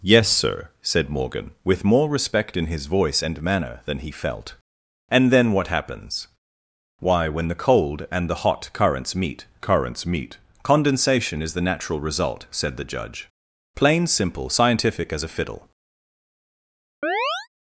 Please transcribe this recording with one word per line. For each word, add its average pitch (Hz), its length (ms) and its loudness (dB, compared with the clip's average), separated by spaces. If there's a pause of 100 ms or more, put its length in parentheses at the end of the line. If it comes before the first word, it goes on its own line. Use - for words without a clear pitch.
"Yes, 107 260 8
sir," - 400 -2 (120)
said 73 300 0
Morgan, 65 400 -4 (120)
with 92 200 2
more 127 260 4
respect 110 480 -2
in 85 80 0
his 78 220 -6
voice 82 340 2
and 78 200 -4
manner 80 440 -2
than 69 140 -4
he - 120 -8
felt. - 440 -8 (560)
"And 127 200 6
then 123 200 6
what 95 160 2
happens?" 64 600 -6 (720)
"Why, 85 300 2
when 82 200 -4
the 85 120 -6
cold 76 500 2
and 87 160 -2
the 85 140 -4
hot - 320 0
currents 71 420 0
meet 90 300 -4 (160)
currents 67 440 0
meet, 82 320 -4 (240)
condensation 135 800 2
is 80 100 -4
the 87 80 -2
natural 87 380 -2
result," 73 520 -4
said 69 260 -6
the 69 80 -8
judge. 60 440 -10 (460)
"Plain, 160 320 2
simple, 78 420 -2
scientific 117 640 2
as 78 120 -6
a 78 40 -10
fiddle." - 400 -8 (2000)